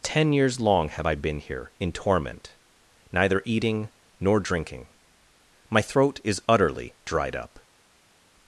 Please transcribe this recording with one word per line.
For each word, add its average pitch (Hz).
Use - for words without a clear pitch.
Ten 156
years 135
long 95
have 80
I 80
been 76
here 64
in 90
torment, 80
neither 95
eating 110
nor 101
drinking; 76
my 110
throat 139
is 104
utterly 71
dried 71
up. 60